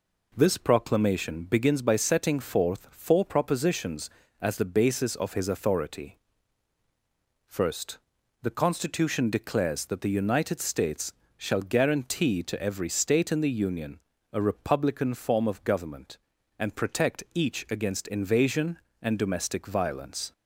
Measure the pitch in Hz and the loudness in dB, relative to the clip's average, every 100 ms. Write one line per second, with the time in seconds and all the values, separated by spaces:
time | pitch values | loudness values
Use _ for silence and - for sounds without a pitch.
0 | _ _ _ - 170 - - 117 - 110 | _ _ _ 4 4 4 4 4 6 4
1 | 107 92 - 80 87 117 131 147 123 110 | 4 2 -2 -8 0 2 2 2 2 2
2 | - 165 - 147 - 104 87 98 - - | 2 2 2 -2 0 2 2 0 -10 -20
3 | - 165 196 147 147 135 160 - 90 76 | 2 4 4 0 0 0 0 0 -6 -8
4 | - _ _ _ 104 - 95 95 123 127 | -10 _ _ _ -4 -2 0 4 4 2
5 | 123 - 95 104 95 92 107 92 76 - | -4 -2 -4 -2 -2 0 0 0 -2 -10
6 | 73 _ _ _ _ _ _ _ _ _ | -14 _ _ _ _ _ _ _ _ _
7 | _ _ _ _ _ - 87 - - - | _ _ _ _ _ -2 -2 -2 -12 -14
8 | _ _ _ _ 120 - 170 170 165 - | _ _ _ _ -8 0 -2 0 -6 -2
9 | 160 - 117 107 - 117 87 73 - 98 | -2 0 0 0 -2 0 0 -2 -6 -4
10 | 104 98 101 131 160 170 - - 85 76 | -2 0 0 0 0 -4 -4 -2 -2 -2
11 | - _ _ _ - 101 98 120 139 147 | -10 _ _ _ -2 -2 2 2 2 0
12 | 123 - 156 90 - - 101 98 85 - | -4 0 0 0 -2 -4 -4 -4 -4 -4
13 | - 151 170 156 151 113 95 87 73 - | 2 2 2 -2 -2 0 -2 -2 -8 -14
14 | _ _ _ 110 104 - - 147 143 - | _ _ _ -2 0 -2 0 2 2 0
15 | 131 120 - 113 113 95 - 98 82 69 | -4 -2 0 2 2 -2 -2 -2 -2 -12
16 | 65 - _ _ _ - 107 - 110 - | -18 -20 _ _ _ -6 -6 -2 -4 0
17 | 160 - - 175 143 - - 107 104 95 | -2 -2 -8 -2 -2 -4 -8 -4 -2 -4
18 | - 104 95 113 131 156 160 170 _ _ | -6 -6 2 2 4 0 -4 -6 _ _
19 | 113 107 101 87 - 92 - 98 85 67 | -4 -2 0 -2 -4 -6 -4 -2 -2 -4
20 | 67 - - _ | -10 -12 -12 _